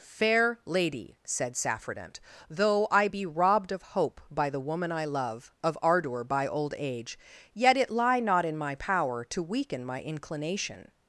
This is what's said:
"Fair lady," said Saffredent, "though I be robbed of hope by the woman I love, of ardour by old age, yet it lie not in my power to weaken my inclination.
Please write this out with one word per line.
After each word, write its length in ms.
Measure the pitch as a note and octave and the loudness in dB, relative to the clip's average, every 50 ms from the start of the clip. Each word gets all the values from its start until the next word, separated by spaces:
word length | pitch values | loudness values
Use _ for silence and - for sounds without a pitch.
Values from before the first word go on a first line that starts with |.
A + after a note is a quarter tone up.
"Fair 580 | - - - - A3 A3 A3 A3+ A#3 A#3 A#3 _ _ | -20 -20 -4 0 2 4 4 4 2 2 -2 _ _
lady," 520 | - E3 F#3 F3 D#3+ - A#2+ F#2 - - _ _ | -2 0 0 0 0 -2 -6 -12 -14 -18 _ _
said 320 | - - - C3+ B2 B2+ | -8 -4 -4 -4 -4 -4
Saffredent, 640 | - - C3+ A2+ A2 - - G#2 G2+ F2+ F2+ - - - - - - - _ | -4 -2 -2 -4 -4 -6 -10 -10 -10 -10 -14 -16 -18 -20 -20 -20 -20 -18 _
"though 380 | D#3+ D#3+ G#3 G#3+ G#3 G#3 G#3+ - | -2 0 2 4 4 2 2 4
I 180 | E3+ G3+ G#3 | 4 2 2
be 200 | G3+ G3+ G3 G3 | 2 -2 -4 -6
robbed 440 | E3+ D3+ D#3+ F3 F#3 G3+ G#3+ F#3+ F3+ | -4 0 2 4 4 4 4 2 -2
of 120 | G3 F#3 | -8 -10
hope 380 | - - - G3 E3 B2 _ - - - | -10 -4 0 0 0 0 _ -10 -20 -6
by 180 | D3 D3+ D3 C#3+ | -2 0 0 0
the 120 | C3+ C#3 | 0 -4
woman 320 | C3 C#3+ D#3+ F3 F3+ E3+ | -4 -4 -4 -2 -2 -2
I 120 | E3+ D#3+ D#3 | -2 -4 -2
love, 480 | D3+ C#3+ C#3 B2+ A#2+ A2+ A#2 - - _ _ | -2 -2 -2 -2 -2 -6 -8 -14 -20 _ _
of 160 | - E3 D3+ - | -2 -2 -2 2
ardour 420 | - E3 E3+ F3+ D#3 C3+ A#2+ A#2+ A#2 | 4 4 4 4 4 0 -4 -4 -2
by 240 | C3 C#3 C#3 C#3 - | 0 0 0 0 0
old 260 | - D3+ D3 D3 - - | 0 -2 -2 -2 -4 -4
age, 400 | C#3+ C#3 B2 A#2 A2+ - - - - - - - - _ _ | -4 -4 -4 -6 -8 -10 -14 -16 -18 -20 -20 -20 -20 _ _
yet 220 | G#3 B3 B3+ C4 | 4 4 6 6
it 140 | C4+ B3 - | 6 2 2
lie 300 | A3 A#3 A#3+ B3 B3+ B3 | 2 0 2 4 2 2
not 260 | A#3 G#3 F#3 F3+ E3 | 4 4 4 4 4
in 100 | D#3+ D#3 | 2 -2
my 200 | D#3 D3+ C#3+ C#3 | -2 -4 -4 -4
power 480 | - - - G3 F3+ D#3 C3 A#2+ A#2+ A#2+ | -6 -2 0 2 2 2 0 -2 -4 -6
to 160 | _ - F#3+ | _ -6 -6
weaken 420 | E3+ D#3+ G#3+ C4+ C#4 _ - B2 B2 | -4 -2 -4 -4 -4 _ -6 -8 -6
my 180 | B2+ B2+ C3 | -6 -8 -8
inclination. 920 | - D#3 D#3 D3 - - E3 D3 D3+ D#3+ F#3+ G3+ - - - F#2 - - _ _ _ | -6 -8 -8 -8 -8 -8 -8 -6 -4 -4 -4 -4 -6 -8 -10 -14 -18 -20 _ _ _